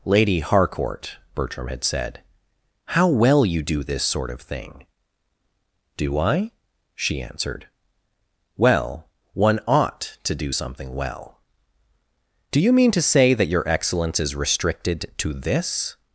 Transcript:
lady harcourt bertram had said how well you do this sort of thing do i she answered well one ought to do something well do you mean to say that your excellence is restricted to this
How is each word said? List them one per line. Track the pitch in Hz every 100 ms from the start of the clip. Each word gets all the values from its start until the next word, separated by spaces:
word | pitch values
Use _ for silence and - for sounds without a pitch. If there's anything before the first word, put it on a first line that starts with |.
lady | 92 101 104 87
harcourt | 73 101 90 - 62 50 - - _
bertram | - 65 - 60
had | 64
said | - 67 58 - _ _ _ _ _ _
how | - 165 180
well | 127 120 147
you | 107 82
do | 76 73
this | 67 67
sort | - 76 64
of | 62
thing | - 65 - - - _ _ _ _ _ _ _ _ _ _
do | - 73 73
i | 87 147 220 _ _ _ _
she | - - 71
answered | 57 - - 55 - _ _ _ _ _ _ _ _ -
well | 120 92 60 71 _ _ _
one | - 101 - -
ought | 143 120 - - -
to | -
do | 73 73
something | - 64 65 67
well | 65 65 - - _ _ _ _ _ _ _ _ _ _ _ _
do | 139
you | 202
mean | 254 247
to | 185
say | - 147 127
that | 120 85
your | 85 -
excellence | 80 - 87 82 -
is | 73 71
restricted | 71 - 85 - 90 85 - -
to | 78
this | 69 73 135 - - - - _